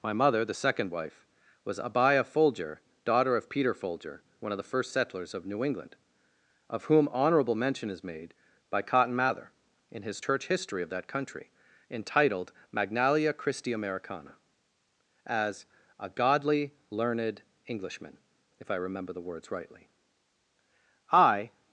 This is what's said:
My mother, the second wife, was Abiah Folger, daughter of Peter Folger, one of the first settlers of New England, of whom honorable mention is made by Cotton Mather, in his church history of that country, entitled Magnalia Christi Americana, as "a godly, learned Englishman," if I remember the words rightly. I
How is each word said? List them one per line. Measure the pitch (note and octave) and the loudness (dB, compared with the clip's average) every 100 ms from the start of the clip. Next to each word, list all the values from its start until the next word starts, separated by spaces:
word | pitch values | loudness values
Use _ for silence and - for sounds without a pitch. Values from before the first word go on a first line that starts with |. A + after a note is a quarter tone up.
My | A2 | -2
mother, | G#2+ C#3 A2+ | 2 2 2
the | A2 | -2
second | G2+ C#3 - G2 | -2 -2 0 -4
wife, | E2+ D#2 - _ _ _ _ | -4 -8 -12 _ _ _ _
was | - G2 | -8 -6
Abiah | A#2+ A#2 C3 C#3 | -2 2 4 4
Folger, | C3 D3+ D#3 A2+ D#2 D#2 _ _ | 2 4 4 4 -8 -8 _ _
daughter | - A#2 B2+ A#2+ | 0 2 4 0
of | - | 0
Peter | C#3+ B2+ | 0 0
Folger, | G2+ F#2+ E2+ D#2+ D2 _ _ | 0 -6 -6 -10 -14 _ _
one | G#2+ | -6
of | G2+ | -4
the | |
first | - C3 A#2+ | -2 -4 -2
settlers | C3+ B2 F#2+ F2 | -2 -2 -4 -8
of | F#2+ | -8
New | F2 G#2 | -6 -4
England, | C#3+ G2+ B1+ - _ _ _ _ _ _ _ | -2 -4 -8 -20 _ _ _ _ _ _ _
of | A2+ | -8
whom | - D#3 D3 | 4 6 6
honorable | B2+ D3 E3 A#2+ | 2 4 6 4
mention | A2 C3 C3 A2 | 2 0 -2 -6
is | F#2 | -6
made | F#2 D#2+ E2 _ _ _ _ | -8 -10 -12 _ _ _ _
by | G2+ | -4
Cotton | - B2+ B2 | 2 4 4
Mather, | B2 C3 - - _ _ _ _ | 2 0 -2 -10 _ _ _ _
in | A2+ | -10
his | G#2 F#2+ | -8 -6
church | - C3+ - | -2 -2 0
history | F#3 - F#2+ | -4 -2 -6
of | E2 | -4
that | F2+ - | -8 -6
country, | C#3 C3+ - - _ _ _ _ | -8 -6 -12 -16 _ _ _ _
entitled | A#2+ - D3 D3 F#2+ F#2 _ _ | -12 0 2 2 0 -6 _ _
Magnalia | G#2+ G2+ A2+ C3 D#3 D3+ | -4 -2 2 2 2 0
Christi | D3 - C3 B2+ | -2 -4 -4 -4
Americana, | A2 G#2 F#2+ - F#2 C#2+ - _ _ _ _ _ _ _ _ - | -4 -4 -6 -8 -14 -14 -20 _ _ _ _ _ _ _ _ -4
as | A2+ G#2+ G2 - _ _ - | -2 -2 -4 -18 _ _ -14
"a | G2 | -10
godly, | F#2+ B2 C#3+ C#3+ D3 C#3+ _ _ | 0 2 2 2 0 -2 _ _
learned | G#2+ A#2+ A#2 A2+ G#2 _ _ - | -4 -2 0 -4 -6 _ _ -10
Englishman," | A2+ F#2+ - D#2 - _ _ _ _ | -8 -8 -12 -16 -20 _ _ _ _
if | - | -6
I | F#2+ | -4
remember | F#2 F#2+ F#2 | -4 -6 -8
the | F2 F2 | -10 -10
words | E2 - | -12 -8
rightly. | F#2 E2 - _ _ _ _ _ _ _ _ _ _ _ _ _ | -10 -10 -20 _ _ _ _ _ _ _ _ _ _ _ _ _
I | F3 D3+ G2+ A#2 _ _ | 6 8 4 -4 _ _